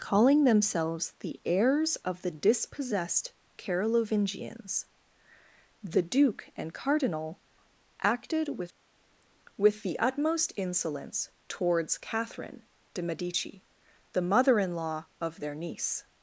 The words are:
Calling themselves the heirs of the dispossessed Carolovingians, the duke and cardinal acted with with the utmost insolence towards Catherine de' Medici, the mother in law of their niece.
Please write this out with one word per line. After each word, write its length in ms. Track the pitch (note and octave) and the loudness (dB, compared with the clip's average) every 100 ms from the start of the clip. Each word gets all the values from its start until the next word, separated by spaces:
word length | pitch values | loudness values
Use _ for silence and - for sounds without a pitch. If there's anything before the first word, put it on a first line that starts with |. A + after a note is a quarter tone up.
Calling 440 | - G3+ B3 D4 | 2 4 6 6
themselves 680 | C#4 G#3+ G3+ E3+ D#3+ E3 - _ | 6 6 4 0 -2 -4 -6 _
the 200 | E3 - | -10 -6
heirs 500 | - F3+ A#3+ C#4+ D#4 - | 0 2 2 2 0 -2
of 260 | F#3 F3 | -4 -4
the 80 | F3+ | -6
dispossessed 1000 | D#3 G3 B3 - - B3+ G3+ F3 - - _ _ - | 2 4 4 0 -4 -4 -2 0 -2 -2 _ _ -12
Carolovingians, 1300 | - F3+ A3 A#3 A3 G#3+ G3+ - A#2 - G3 - - _ _ _ _ - _ _ _ _ | -4 -2 2 0 0 0 -2 -4 -10 -12 -6 -6 -6 _ _ _ _ -20 _ _ _ _
the 200 | F#3 F#3 | -2 0
duke 480 | E3+ B3+ C#4+ - - | 2 4 4 2 -12
and 180 | - D#3+ | -10 -10
cardinal 680 | - C4+ D4+ B3+ D#3 D#3 E3 _ _ _ _ _ - | -6 -2 0 0 -2 -6 -12 _ _ _ _ _ -2
acted 560 | G3+ A#3+ - D#4+ D4 A#3 | 0 0 -2 -2 -2 -6
with 160 | F3 _ _ _ _ _ _ _ _ - | -8 _ _ _ _ _ _ _ _ 4
with 260 | G3+ G#3 | 4 4
the 160 | F#3+ - | -6 0
utmost 540 | B3+ B3+ D#4 D#4+ - | 0 0 0 2 0
insolence 760 | - F#3 F3+ E3 C#3+ C#3+ - - _ _ | 0 -2 -2 -2 -6 -6 -8 -8 _ _
towards 500 | - F3 E3+ D#3+ - | -2 2 2 0 -4
Catherine 640 | - A3 A3+ - - - _ _ _ | -2 -4 -4 -8 -12 -14 _ _ _
de' 80 | - | -6
Medici, 640 | E3+ D#3+ F3 - - F#3 _ _ _ _ _ | -4 -4 -4 -4 -6 -14 _ _ _ _ _
the 80 | F#3 | -2
mother 400 | F3 G#3 C4 A3+ | 2 4 6 4
in 160 | F#3+ E3+ | 2 -2
law 300 | D#3+ D#3 - _ | -4 -6 -10 _
of 200 | E3 E3+ | -6 -4
their 140 | D3 | -8
niece. 500 | D3 E3+ B2 - - - _ | -6 -8 -4 -4 -4 -8 _